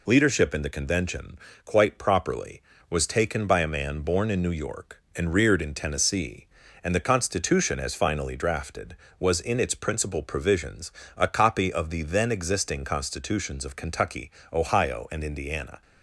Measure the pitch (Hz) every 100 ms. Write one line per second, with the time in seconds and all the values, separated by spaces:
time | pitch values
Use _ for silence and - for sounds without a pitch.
0 | - 131 143 - 85 76 73 76 71 87
1 | 90 - - - - - - 107 104 -
2 | - 95 - 60 50 - _ _ _ 87
3 | - - 110 110 101 92 78 73 71 73
4 | 73 90 110 95 87 82 67 - - -
5 | _ - 85 90 110 90 76 73 78 73
6 | - 98 67 50 _ _ - - 87 90
7 | - 127 - 92 - 92 - 67 64 -
8 | 82 76 67 65 85 78 - - 52 -
9 | - _ 92 87 117 120 - - - 110
10 | 104 85 71 69 80 95 69 50 78 -
11 | - - 92 - 110 - 92 80 82 85
12 | 78 95 117 107 82 101 - 71 71 76
13 | - - - 104 - 69 67 - 85 -
14 | 101 - - - - 82 78 107 76 58
15 | 62 78 76 71 69 78 64 - _ _